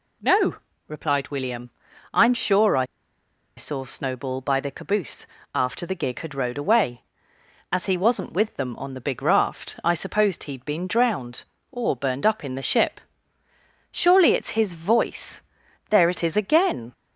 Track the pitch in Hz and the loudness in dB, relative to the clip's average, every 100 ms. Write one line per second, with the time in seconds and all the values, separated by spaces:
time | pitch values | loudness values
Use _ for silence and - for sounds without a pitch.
0 | _ _ 214 403 240 - _ _ _ 151 | _ _ 2 4 2 -2 _ _ _ -6
1 | 160 143 139 139 127 120 123 _ _ - | -2 -2 0 -4 -4 -6 -10 _ _ -20
2 | - - 233 240 - 202 220 139 127 _ | -4 2 4 2 2 4 4 2 0 _
3 | _ _ _ _ _ - - 139 131 - | _ _ _ _ _ -12 -6 -6 -6 -6
4 | 135 127 135 131 135 135 135 - - 202 | -4 -4 -4 -4 0 -2 -2 -8 -2 -2
5 | 147 - - - - 139 127 - 165 185 | -2 -10 -10 -20 -8 -2 -2 -2 -6 -2
6 | 131 123 156 139 123 127 151 226 135 123 | -2 -4 -6 -4 -4 -2 2 2 2 -6
7 | _ _ _ _ _ _ _ 180 - 185 | _ _ _ _ _ _ _ -4 0 2
8 | 202 247 160 165 214 - 127 117 135 131 | 2 0 -2 -2 -2 -2 -6 -4 -8 -6
9 | 139 123 139 190 113 - - - - 170 | -6 -2 2 2 2 -4 -10 -4 -2 -2
10 | 180 214 208 - - 131 - 151 185 226 | -2 0 0 0 -8 -8 -6 -4 -2 2
11 | 247 165 120 117 - _ _ 247 220 131 | 2 0 -6 -12 -16 _ _ -4 -2 0
12 | 135 131 202 220 139 127 131 240 165 - | -2 2 0 0 -6 -6 0 0 0 -2
13 | _ _ _ _ _ _ _ _ _ - | _ _ _ _ _ _ _ _ _ 0
14 | 349 370 311 196 - 220 208 165 165 233 | 4 6 6 2 -2 -2 -2 -2 0 2
15 | 123 - - - _ _ _ _ _ 208 | 2 -4 -10 -10 _ _ _ _ _ 4
16 | 170 180 165 180 190 311 381 147 117 _ | 4 2 0 -2 2 2 2 -2 -8 _
17 | _ | _